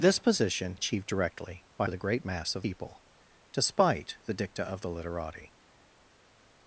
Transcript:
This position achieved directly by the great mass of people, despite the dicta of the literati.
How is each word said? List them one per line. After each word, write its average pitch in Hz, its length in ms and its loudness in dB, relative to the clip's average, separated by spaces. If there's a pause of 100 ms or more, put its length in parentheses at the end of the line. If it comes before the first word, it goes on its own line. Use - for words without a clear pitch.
This 185 160 6
position 95 600 2
achieved - 320 -2
directly 87 580 -2 (140)
by 101 100 2
the 90 80 -4
great 101 260 0
mass 87 320 -4
of 92 80 -4
people, - 420 -8 (500)
despite - 720 2
the 110 80 -2
dicta 101 300 -4
of 95 180 -6
the 92 80 -4
literati. 85 640 -6 (1120)